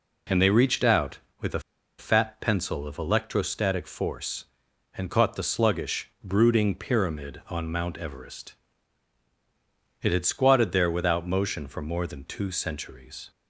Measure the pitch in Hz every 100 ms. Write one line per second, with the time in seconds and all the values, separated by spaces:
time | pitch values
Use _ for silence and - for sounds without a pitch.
0 | _ _ - 95 95 107 131 - 120 95
1 | 71 - _ _ 95 87 - _ _ -
2 | - 110 113 _ - 90 - 76 73 73
3 | 78 110 - 107 92 - 101 92 - -
4 | 90 67 - - - _ _ _ _ -
5 | 92 113 110 - 90 - 110 85 73 -
6 | - _ 95 98 117 110 104 92 - 120
7 | 92 76 69 80 - 85 80 85 87 85
8 | 82 67 - - - _ _ _ _ _
9 | _ _ _ _ _ _ _ _ _ _
10 | 113 90 - - 131 131 101 92 87 85
11 | 87 85 87 95 101 - 71 - 78 85
12 | 85 78 69 - 101 - 85 76 - 69
13 | 65 - - _